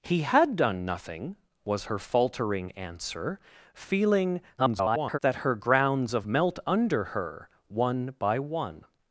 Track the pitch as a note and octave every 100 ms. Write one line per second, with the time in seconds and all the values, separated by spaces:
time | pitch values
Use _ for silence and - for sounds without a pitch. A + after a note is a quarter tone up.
0 | - F3 D3 C4+ E4 F#3 B2 F#2 F2+ F2
1 | - E2 C3 G3 _ _ - G2+ - G#2
2 | - B2 B2 - A2 G2 F#2 G2 F2+ E2+
3 | - E2 G#2+ G3 - - - - - G3
4 | G#3 G3+ F#3 F3+ - - C3 G2+ G2 B2
5 | C3+ C#3+ C#3 B2 C#3+ A2+ A2+ C3 C#3 C#3
6 | B2 A#2 G#2 C3 F3+ - - G3 A#3 C3
7 | F#2 G#2+ E2+ D#2 - _ _ G#2 B2 B2+
8 | B2+ C3 G2+ A#2+ D3 D#3+ A2+ D#2 - _
9 | _